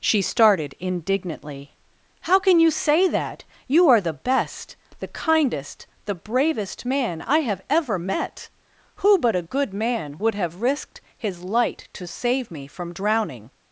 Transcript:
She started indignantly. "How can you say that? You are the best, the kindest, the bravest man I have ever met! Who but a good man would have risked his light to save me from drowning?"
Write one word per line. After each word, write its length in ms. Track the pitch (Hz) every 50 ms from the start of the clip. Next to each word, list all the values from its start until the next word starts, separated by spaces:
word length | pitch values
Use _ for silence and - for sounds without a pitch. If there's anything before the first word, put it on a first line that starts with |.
| -
She 200 | - - 208 185
started 500 | - - - 226 214 202 170 151 139 - _
indignantly. 960 | 180 185 185 175 160 - 196 196 190 180 151 - - 151 143 139 143 - _ _ _ _ _ _ _ _ _ _
"How 180 | - - 359 392
can 200 | 381 381 359 330
you 120 | 330 330
say 360 | 302 - - 311 294 339 381
that? 380 | 349 233 175 147 127 - - - _ _ - _
You 200 | - 262 330 359
are 140 | 320 247 214
the 120 | 165 170 151
best, 640 | 143 _ 247 262 233 175 - - - - - - _ _ _ -
the 100 | - -
kindest, 760 | - - - - 320 320 320 311 247 170 143 143 - - _ - _ _ _ _
the 100 | - 196
bravest 680 | 170 _ 214 226 254 294 320 302 233 202 175 - - -
man 340 | 240 269 285 262 196 165 160
I 200 | - - 277 320
have 200 | 294 240 196 - - -
ever 300 | 285 339 294 - 214 175
met! 500 | 170 190 - 359 - - _ - - - _ _ _ _ _ _ _ _ _
Who 240 | - - 415 415 349
but 160 | 247 240 196
a 80 | 180
good 320 | 170 - - 277 285 208 185
man 440 | 202 220 240 247 214 156 143 143 160
would 180 | 202 226 214
have 260 | 202 190 160 170 180
risked 380 | 220 254 285 - - _ _ - _ _ _ _
his 240 | - 208 180 175
light 460 | 180 185 208 240 240 185 - - - - -
to 120 | - 190
save 460 | 175 - - - 240 254 269 247 _
me 160 | 170 147 139 139
from 260 | - - 175 170 175
drowning?" 560 | - 196 208 220 226 214 165 135 113 104 - _ _ _ _